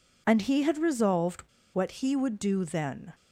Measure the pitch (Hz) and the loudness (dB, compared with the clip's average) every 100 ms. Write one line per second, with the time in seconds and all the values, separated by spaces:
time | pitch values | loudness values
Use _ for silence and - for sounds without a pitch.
0 | _ _ - 220 202 277 285 302 330 247 | _ _ 2 2 4 2 2 2 0 2
1 | 208 180 175 - - _ _ 185 190 - | 2 2 0 -4 -20 _ _ -4 -4 -2
2 | 262 277 262 208 202 196 175 165 143 - | -2 0 -2 -2 -2 0 -2 -4 -4 -8
3 | - - _ | -14 -20 _